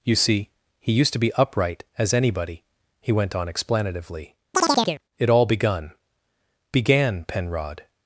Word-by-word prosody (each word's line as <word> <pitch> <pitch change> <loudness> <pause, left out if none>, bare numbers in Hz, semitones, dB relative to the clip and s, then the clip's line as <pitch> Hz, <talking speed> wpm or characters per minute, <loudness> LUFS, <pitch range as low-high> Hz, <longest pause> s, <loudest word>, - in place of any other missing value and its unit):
"You 115 - +2
see, 105 -2 +2 0.3
he - - -2
used 135 +5 +3
to 130 - -2
be 115 -1 +1
upright 110 -10 0
as 115 +1 +1
anybody," 90 -9 -1 0.4
he - - -2
went 100 -3 0
on 90 -1 -4
explanatively. 90 -7 -4 0.8
"It 120 - 0
all 120 +1 +7
begun" 100 -7 -1 0.8
"Began, 130 - +3
Penrod." 85 -6 -7
105 Hz, 135 wpm, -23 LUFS, 85-120 Hz, 0.8 s, all